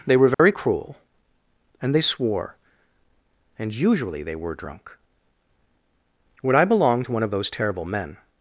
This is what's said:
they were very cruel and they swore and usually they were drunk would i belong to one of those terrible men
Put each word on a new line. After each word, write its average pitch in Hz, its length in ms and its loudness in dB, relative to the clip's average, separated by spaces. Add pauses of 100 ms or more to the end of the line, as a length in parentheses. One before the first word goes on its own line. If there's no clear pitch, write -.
they 131 100 4
were 135 120 6
very 160 220 6
cruel 104 520 -4 (800)
and 131 120 -2
they 156 100 2
swore 107 520 -2 (1000)
and 110 160 -6
usually 120 500 -2
they 80 120 -6
were 80 200 -8
drunk - 360 -16 (1500)
would 131 140 2
i 147 80 6
belong 160 400 2
to 123 100 -6
one 113 100 0
of 107 80 -2
those 101 180 -2
terrible 92 380 -4
men 90 320 -6 (220)